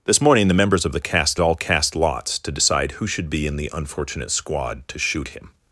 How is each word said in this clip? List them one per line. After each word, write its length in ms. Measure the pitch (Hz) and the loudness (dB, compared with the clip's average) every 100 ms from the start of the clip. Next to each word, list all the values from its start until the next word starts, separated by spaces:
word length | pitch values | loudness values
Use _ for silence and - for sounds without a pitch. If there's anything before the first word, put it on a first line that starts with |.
This 140 | - 107 | 2 4
morning 280 | 147 127 98 | 6 6 6
the 80 | |
members 280 | 90 101 92 | 4 4 4
of 100 | - | 2
the 60 | 73 | -4
cast 400 | - 87 78 - | -2 0 0 2
all 160 | 82 82 | 2 2
cast 400 | - 82 - 80 | 0 0 0 0
lots 420 | 80 64 - - | 0 0 -6 -8
to 140 | - | -6
decide 400 | 73 - 73 69 | -2 0 0 -2
who 160 | - 107 | -4 -6
should 200 | - 80 | -4 -4
be 200 | 76 76 | -2 -2
in 80 | 73 | -4
the 120 | 73 | -6
unfortunate 560 | 82 71 - 71 - - | -6 -8 -6 -8 -8 -6
squad 580 | - - 73 62 57 - | -6 -4 -4 -4 -8 -12
to 80 | - | -6
shoot 300 | - 78 69 | -4 -4 -6
him. 200 | - - _ _ | -12 -20 _ _